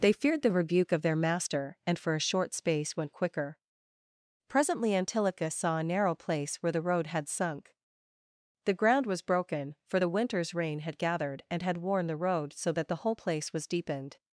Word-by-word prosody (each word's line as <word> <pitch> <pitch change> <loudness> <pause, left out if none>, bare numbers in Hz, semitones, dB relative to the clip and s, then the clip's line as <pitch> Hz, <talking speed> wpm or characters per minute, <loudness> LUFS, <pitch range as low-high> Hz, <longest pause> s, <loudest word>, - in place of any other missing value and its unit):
They 205 0 +8
feared 295 +6 +2
the 240 -4 +5
rebuke 180 0 +3
of 170 -3 +2
their 165 -2 +3
master, 160 -4 0
and 175 0 +2
for 165 -2 0
a - - -1
short 185 +4 +1
space 155 -2 -1
went 155 -3 -4
quicker. 155 -4 -3 0.9
Presently 275 - +3
Antilochus 185 -4 0
saw 165 -1 +1
a 160 - -1
narrow 180 +1 +2
place 150 -4 -2
where 170 - -1
the 165 -1 0
road 175 -1 +1
had 155 -2 -3
sunk. 165 -6 -3 0.9
The 200 - +4
ground 235 +8 +5
was 185 -5 -2
broken, 170 -5 -1
for 190 - +1
the 180 -1 +3
winter's 190 -4 0
rain 160 -3 -1
had 155 -1 -7
gathered 155 -5 -1
and 175 0 -2
had 180 -1 0
worn 185 0 0
the 160 -2 -3
road 165 -4 0
so 170 - -1
that 160 -2 -2
the 175 -2 -4
whole 225 0 +1
place 165 -7 -3
was 160 -1 -3
deepened. 150 -6 -4
170 Hz, 195 wpm, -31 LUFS, 155-185 Hz, 0.9 s, They